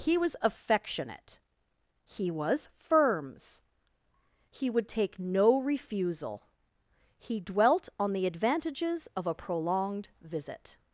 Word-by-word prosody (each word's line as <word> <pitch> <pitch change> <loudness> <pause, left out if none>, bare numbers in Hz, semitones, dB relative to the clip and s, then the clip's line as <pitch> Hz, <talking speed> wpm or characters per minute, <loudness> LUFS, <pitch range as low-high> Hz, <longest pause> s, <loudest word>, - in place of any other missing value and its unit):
He 325 +2 +4
was 345 -2 +2
affectionate; 220 -1 -1 0.7
he 185 -4 -4
was 165 - +1
firms; 250 - +2 0.9
he 265 - -4
would 235 -3 +1
take 205 -5 -1
no 195 +8 +5
refusal. 180 - -3 0.7
He 225 -2 -5
dwelt 215 - +4
on 200 0 +1
the 190 -1 0
advantages 310 - 0
of 185 -1 -4
a 165 - 0
prolonged 190 +4 -2
visit. 160 -3 -6
205 Hz, 110 wpm, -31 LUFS, 180-265 Hz, 0.9 s, no